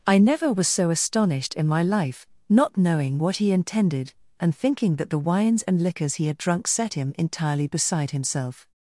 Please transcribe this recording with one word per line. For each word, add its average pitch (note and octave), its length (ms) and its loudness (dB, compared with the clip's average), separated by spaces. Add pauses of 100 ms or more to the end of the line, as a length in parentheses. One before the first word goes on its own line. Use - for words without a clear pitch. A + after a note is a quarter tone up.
I G3 100 6
never C4+ 340 4
was F#3 160 0
so F3 220 0
astonished E3 640 0
in D3+ 140 0
my D#3 160 2
life, F3 420 -2 (240)
not A3+ 280 4
knowing D3+ 420 0
what F3 180 -2
he G#3 140 2
intended, F3+ 640 0 (260)
and E3+ 160 0
thinking B3 400 0
that D#3 160 -6
the D#3 80 -2
wines G3+ 440 0
and F3+ 180 0
liquors E3+ 340 -2
he E3 100 -2
had D3+ 120 -4
drunk F3 300 -2
set - 280 -2
him C#3 220 -4
entirely D3+ 500 -2
beside D3+ 440 -2
himself. C3 560 -6 (180)